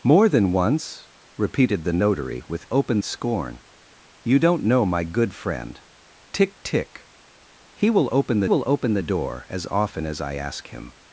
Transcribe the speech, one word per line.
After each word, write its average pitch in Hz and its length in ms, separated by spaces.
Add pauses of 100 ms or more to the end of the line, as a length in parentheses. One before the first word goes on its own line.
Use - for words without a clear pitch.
"More 180 260
than 104 220
once?" 95 580 (280)
repeated 101 460
the 85 100
notary, 73 540
with - 260
open 127 320
scorn. 78 580 (600)
"You 131 160
don't 170 240
know 120 220
my 87 180
good 90 300
friend, 62 460 (520)
Tick - 320
Tick! - 440 (680)
He - 160
will 190 220
open 127 280
the 98 100
will 127 220
open 131 260
the 98 100
door 71 480
as 90 180
often 101 380
as 78 140
I 71 160
ask 71 340
him. 58 260 (180)